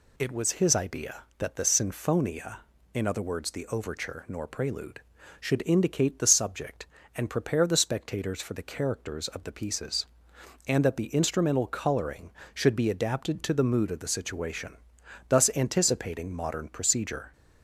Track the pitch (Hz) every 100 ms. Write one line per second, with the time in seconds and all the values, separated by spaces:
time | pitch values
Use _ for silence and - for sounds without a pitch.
0 | _ - 127 120 113 - 180 110 92 -
1 | - - - _ 101 - 90 - 98 -
2 | - 170 113 78 - - _ _ _ 123
3 | 107 104 92 85 - 87 85 113 98 82
4 | - 80 - 87 76 - 135 78 71 -
5 | _ _ - - - 131 - 175 185 -
6 | 135 - 120 - 104 92 - - - -
7 | - - 120 117 - 151 175 165 - 110
8 | - 104 95 90 - 95 - - 139 113
9 | - 76 - - - - 104 - - -
10 | - - - - - - - 139 135 127
11 | 110 147 - 185 165 139 113 - 147 135
12 | 76 71 87 - - - 139 110 113 95
13 | 113 131 - 156 - 143 127 120 104 85
14 | - - 92 87 82 - - - - _
15 | - - - 131 - 147 127 - 180 127
16 | - 80 87 87 80 80 78 - - 120
17 | 104 - - _ _ _